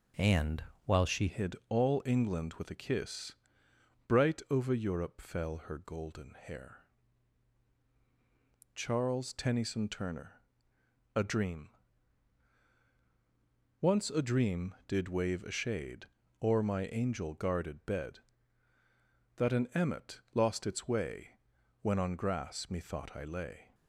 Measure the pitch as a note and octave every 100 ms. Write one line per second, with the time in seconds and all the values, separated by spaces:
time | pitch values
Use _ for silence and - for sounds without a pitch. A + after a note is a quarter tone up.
0 | _ - G2+ F2+ D2+ D#2 - - - F#2+
1 | F#2 - G2 - F#2 - _ A2+ C3 C#3+
2 | B2+ B2 A2+ F2 D#2+ - - F2 - A#2+
3 | - - - - _ _ _ _ _ _
4 | - A#2 D3+ D#3 - C3+ C3 B2 G#2+ F2
5 | E2+ - - F2 D#2+ D#2+ - D2+ - D#2+
6 | D#2+ - C#2 - - D2 B1+ - _ _
7 | _ _ _ _ _ _ _ _ _ _
8 | _ _ _ _ _ _ - - - A#2
9 | B2+ B2+ B2+ - B2+ A#2+ A2+ A2 G#2+ -
10 | F#2+ D#2 C#2 - _ _ _ _ _ _
11 | _ A2 G2+ A#2 F#2+ D#2+ D2 _ _ _
12 | _ _ _ _ _ _ _ _ _ _
13 | _ _ _ _ _ _ _ _ E3 G3+
14 | - D#3 B2 B2+ A2+ F2 F2+ - - G2
15 | F2+ F2+ F2+ F2+ - - B2+ G2 C2+ B1+
16 | - _ _ _ A2+ A2+ G#2 G2 F#2+ A2+
17 | B2 G#2+ D#2+ D2+ F#2+ F2+ E2 D2+ - G2
18 | C2 - _ _ _ _ _ _ _ _
19 | _ _ _ - A#2+ A#2+ B2 F3 E3 C#2+
20 | - - _ A2+ A2+ - G#2+ - - A#2
21 | D#2 G1+ - _ _ _ _ _ A2 G2
22 | F2+ F2 G2 F2 C#2 - - F2+ - D#2+
23 | C#2 C#2+ D2 F2 D#2 - - _